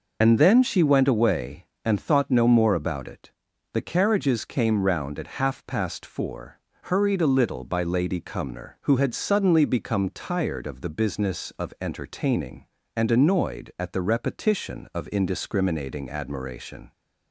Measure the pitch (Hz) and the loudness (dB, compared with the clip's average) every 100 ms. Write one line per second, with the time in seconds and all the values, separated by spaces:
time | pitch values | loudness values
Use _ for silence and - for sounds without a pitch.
0 | _ _ 113 113 160 240 247 190 151 139 | _ _ 4 6 8 6 4 2 4 4
1 | 135 110 113 80 64 78 _ _ 113 104 | 4 4 2 2 -4 -10 _ _ -2 -2
2 | - 147 139 120 120 117 110 87 82 71 | 2 0 2 2 4 4 4 2 -2 -6
3 | 57 - - _ _ _ _ - - 175 | -10 -16 -20 _ _ _ _ -6 -2 0
4 | 208 208 135 117 - - 113 107 95 85 | 2 2 0 0 -2 0 2 2 2 0
5 | 69 76 76 - 135 - - 120 90 - | -2 -8 -10 -4 -4 -4 -6 -4 -4 -6
6 | - - 92 58 60 _ _ _ - 190 | -12 -6 -6 -8 -14 _ _ _ -4 0
7 | 202 190 156 131 123 69 64 90 87 90 | 2 2 2 4 2 -2 -4 -2 0 0
8 | 90 87 - 92 71 58 57 _ - 127 | 0 -4 -4 -6 -6 -8 -14 _ 0 2
9 | 135 - - 202 196 165 135 117 - 107 | 2 -4 -2 2 4 4 2 0 0 -2
10 | 95 - - 180 117 65 73 65 80 78 | -2 -4 -6 -4 -2 -4 -8 -6 -8 -2
11 | 110 - 98 90 - - 87 - 90 80 | -2 0 -2 -2 -10 -8 -8 -6 -6 -6
12 | 71 - 139 110 67 - - _ _ - | -10 -4 -2 -2 -4 -12 -20 _ _ -4
13 | 113 120 151 190 82 60 57 - 90 95 | 2 4 4 2 -2 -6 -12 -8 -4 -2
14 | 90 117 - - - 208 - 57 - 85 | 0 0 -2 -2 -2 -2 -6 -10 -8 -8
15 | 73 101 90 92 - 98 95 80 69 71 | -4 -2 0 -2 -4 0 0 0 -4 -8
16 | 65 73 67 69 65 60 - 62 53 _ | -8 -8 -6 -8 -8 -10 -14 -16 -18 _
17 | _ _ _ | _ _ _